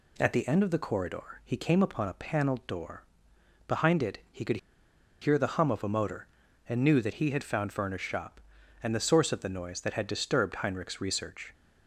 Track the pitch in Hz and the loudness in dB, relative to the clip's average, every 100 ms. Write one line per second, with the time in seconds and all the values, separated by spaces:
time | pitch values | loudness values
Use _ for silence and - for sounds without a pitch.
0 | _ - 131 123 - 170 202 160 - 101 | _ -2 2 2 2 2 2 0 0 -2
1 | 90 85 - - - 120 - 175 190 - | -2 -6 -12 -20 -8 -4 2 4 4 0
2 | 101 - - 156 139 127 - 92 80 - | -4 -4 -4 0 0 -2 -4 -8 -8 -14
3 | _ _ _ _ _ _ - 120 160 170 | _ _ _ _ _ _ -4 2 4 4
4 | 104 - _ - 120 107 _ _ _ _ | 0 -6 _ -8 -2 -2 _ _ _ _
5 | _ _ 143 147 127 - 151 107 104 110 | _ _ 2 2 2 2 2 2 0 0
6 | 101 - - _ _ _ - 120 139 143 | -2 -6 -14 _ _ _ -6 2 6 6
7 | 104 - 151 139 - 110 101 - 98 95 | 2 -2 -2 -2 -2 -2 -2 -2 -2 -4
8 | - 92 - - - - - - 117 113 | -4 -6 -6 -16 -20 -20 -20 -8 -2 -2
9 | - 160 151 113 98 92 87 90 107 - | 4 4 4 -2 -4 -6 -8 -6 -4 -4
10 | 101 104 - 139 98 - 104 92 87 - | -4 -4 0 2 2 -2 -4 -4 -8 -6
11 | 95 - 82 - - - _ _ | -4 -4 -6 -12 -16 -18 _ _